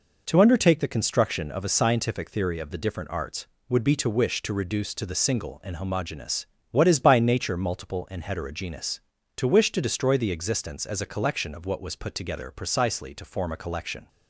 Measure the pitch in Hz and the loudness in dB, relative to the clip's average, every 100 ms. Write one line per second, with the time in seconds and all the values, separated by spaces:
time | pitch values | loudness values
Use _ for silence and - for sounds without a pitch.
0 | _ _ - 165 226 247 175 160 135 117 | _ _ 2 6 8 8 6 4 2 0
1 | - - 110 - 76 - 95 - 113 117 | 2 2 2 0 -4 -4 -2 2 4 2
2 | 113 98 82 107 92 85 78 82 104 - | 0 -4 -4 -2 0 -2 -6 -4 -4 -4
3 | 76 85 71 - - _ _ 123 113 147 | -6 -6 -6 -10 -14 _ _ 0 2 2
4 | 120 107 107 - - 98 90 104 101 - | 0 0 0 -2 -4 -4 -2 -2 -4 -8
5 | 95 - - 123 73 65 95 85 95 92 | -6 -2 0 -2 -4 -10 -10 -6 -4 -4
6 | 85 76 - - - _ _ 120 175 147 | -4 -10 -8 -8 -8 _ _ 4 6 6
7 | 151 123 117 123 - 90 92 90 - 92 | 6 6 6 2 0 -2 -2 -4 -6 -8
8 | - 92 80 92 69 76 92 76 - - | -6 -10 -6 -6 -6 -8 -8 -8 -8 -10
9 | _ _ _ - 127 190 214 - 127 - | _ _ _ -4 4 4 4 -2 -2 0
10 | 131 135 110 85 90 113 - 71 - 98 | 2 2 2 -2 -2 -4 -4 -10 -6 -6
11 | 98 - 123 - - 87 92 95 87 - | -6 -2 -2 -2 -6 -6 -4 -4 -6 -8
12 | 101 - 87 76 64 - 85 - 120 - | -8 -8 -8 -8 -10 -10 -4 -2 -2 -2
13 | 67 69 - 104 87 80 87 85 - 58 | -10 -14 -10 -4 -4 -4 -6 -6 -8 -12
14 | - _ | -14 _